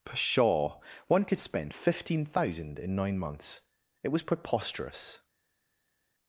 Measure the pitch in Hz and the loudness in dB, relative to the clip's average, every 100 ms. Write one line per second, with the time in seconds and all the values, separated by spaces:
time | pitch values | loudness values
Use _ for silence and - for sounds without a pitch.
0 | - - - - 117 80 73 - - - | -6 -2 2 6 6 4 0 -4 -18 -20
1 | - 180 202 - - 92 76 - - 170 | 2 2 4 2 2 0 -4 0 0 0
2 | - 160 151 180 135 82 76 73 92 95 | -2 -2 0 0 0 -2 -8 -6 -2 0
3 | 98 98 80 76 - - _ _ _ _ | 0 -2 -4 -4 -4 -4 _ _ _ _
4 | 139 160 - 170 - 113 - - 67 - | -2 -2 0 -2 0 -2 -2 -4 -6 -4
5 | - - _ _ _ _ _ _ _ _ | -4 -6 _ _ _ _ _ _ _ _
6 | _ _ | _ _